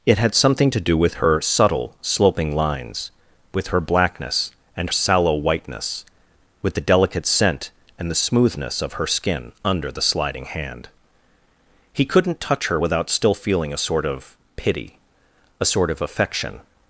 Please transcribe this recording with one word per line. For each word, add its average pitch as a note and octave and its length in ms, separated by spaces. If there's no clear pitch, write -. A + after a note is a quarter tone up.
It A2 120
had A2 160
something C3+ 380
to A2 100
do E2+ 160
with E2 180
her D#2 260
subtle, D#2 600
sloping E2+ 540
lines, C#2+ 560
with F#2+ 140
her F2+ 140
blackness E2+ 680
and F2 160
sallow F2 440
whiteness, D2+ 720
with F#2+ 140
the - 60
delicate F#2 460
scent - 440
and E2+ 120
the D#2+ 100
smoothness F#2 600
of D2+ 120
her D#2+ 120
skin C#2 460
under E2 260
the C2+ 120
sliding C#2 420
hand. C2 440
He C#3 120
couldn't F3 360
touch - 260
her D#2+ 120
without E2 340
still G#2 240
feeling E2+ 380
a C#2+ 60
sort D#2+ 280
of C2+ 280
pity, - 440
a F#2 60
sort F2+ 240
of D#2 120
affection. - 600